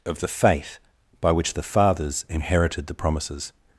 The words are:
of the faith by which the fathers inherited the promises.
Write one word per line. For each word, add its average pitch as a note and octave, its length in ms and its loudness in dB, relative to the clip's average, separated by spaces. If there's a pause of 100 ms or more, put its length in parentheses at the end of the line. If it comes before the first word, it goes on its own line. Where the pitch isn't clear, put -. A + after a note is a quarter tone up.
of E2+ 140 -6
the - 80 -4
faith - 520 2 (400)
by E2+ 120 4
which E2 220 0
the D2+ 100 -6
fathers F#2 680 2
inherited E2+ 580 0
the - 60 -8
promises. D2+ 580 -4 (260)